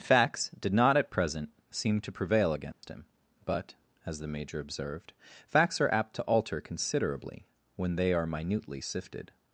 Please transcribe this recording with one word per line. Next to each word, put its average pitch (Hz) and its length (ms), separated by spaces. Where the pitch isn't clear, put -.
Facts - 480
did 95 140
not 127 240
at 139 140
present 78 400
seem 107 320
to - 100
prevail 95 420
against - 360
him; - 160
but, 90 300
as 78 120
the 76 100
Major 76 300
observed, 71 540
facts 165 320
are 147 140
apt 110 220
to - 80
alter 110 400
considerably - 800
when 90 200
they 90 180
are 82 120
minutely 80 540
sifted. - 520